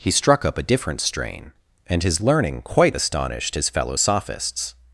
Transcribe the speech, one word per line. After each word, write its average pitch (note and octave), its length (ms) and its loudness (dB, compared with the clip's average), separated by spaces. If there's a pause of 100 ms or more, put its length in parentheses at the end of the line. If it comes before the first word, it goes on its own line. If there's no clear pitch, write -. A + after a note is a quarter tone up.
He - 80 0
struck - 360 4
up D2 120 0
a D2+ 60 -4
different D#2 360 0
strain, D#2 520 -6 (340)
and F2 160 2
his F2 180 0
learning G#2+ 440 0
quite E3 340 4
astonished C2+ 640 -4
his D2+ 120 -2
fellow C2 300 -2
sophists. - 800 -2 (180)